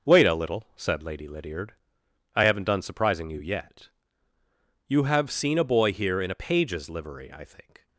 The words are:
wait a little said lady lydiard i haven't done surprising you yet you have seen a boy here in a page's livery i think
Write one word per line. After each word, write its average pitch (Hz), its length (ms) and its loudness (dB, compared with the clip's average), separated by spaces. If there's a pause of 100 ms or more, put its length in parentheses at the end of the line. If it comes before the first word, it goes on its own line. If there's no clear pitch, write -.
wait 156 200 8
a 87 80 6
little 82 320 -4 (100)
said 78 280 -2
lady 78 240 -8
lydiard 78 460 -8 (640)
i 107 100 4
haven't 104 200 2
done 98 180 2
surprising 85 480 -2
you 78 100 -8
yet 85 500 -10 (960)
you 139 180 2
have 147 260 0
seen 147 280 -2
a 165 60 0
boy 113 280 2
here 95 280 -2
in 92 100 -4
a 92 40 -6
page's 127 560 -4
livery 73 420 -10
i 73 140 -16
think - 400 -20 (140)